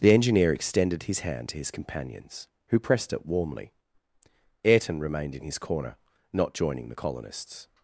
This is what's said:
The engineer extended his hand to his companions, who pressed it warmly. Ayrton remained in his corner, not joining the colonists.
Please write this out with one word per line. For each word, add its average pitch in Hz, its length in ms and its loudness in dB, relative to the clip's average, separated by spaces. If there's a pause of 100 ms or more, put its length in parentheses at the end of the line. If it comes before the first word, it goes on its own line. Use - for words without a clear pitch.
The 104 100 8
engineer 107 400 6
extended 90 520 0
his - 160 -4
hand 64 300 -6
to 78 80 -10
his 71 120 -8
companions, - 800 -10 (200)
who 113 120 2
pressed - 320 0
it - 140 -8
warmly. 78 480 -4 (920)
Ayrton 107 340 6
remained 76 360 -4
in 69 100 -12
his 76 140 -8
corner, 71 400 -4 (340)
not 92 220 0
joining 64 340 -2
the 57 140 -12
colonists. - 680 -10 (160)